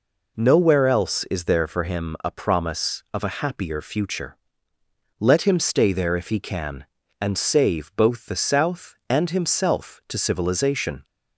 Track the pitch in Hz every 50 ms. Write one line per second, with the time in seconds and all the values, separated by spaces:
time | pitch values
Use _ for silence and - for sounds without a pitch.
0 | _ _ _ _ _ _ _ 110 113 123 143 175 175 165 151 143 135 131 127 110
1 | 95 - - - - - 95 90 85 - 90 82 80 78 - 90 85 87 95 85
2 | 85 80 80 - - 87 _ - - - 95 87 85 82 80 - - - - -
3 | _ _ - 101 - 95 - - - 143 - - 95 78 78 76 - - - 107
4 | 104 - - - 69 60 - _ _ _ _ _ _ _ _ _ _ _ _ _
5 | _ _ _ _ 104 117 147 170 - 208 185 170 - - - - 117 101 90 90
6 | 87 85 87 87 - - 110 104 - - 101 87 78 73 71 67 - _ _ _
7 | _ _ _ _ 101 101 98 - - - - 151 135 104 85 78 73 - _ -
8 | 110 117 120 - - - 98 - - - 143 139 156 175 180 - - - _ _
9 | _ _ 123 147 180 165 160 190 175 - - - 190 180 123 - - - - -
10 | _ - - 110 - - 95 87 87 90 92 92 139 139 143 - - - 71 69
11 | _ _ _ _ _ _ _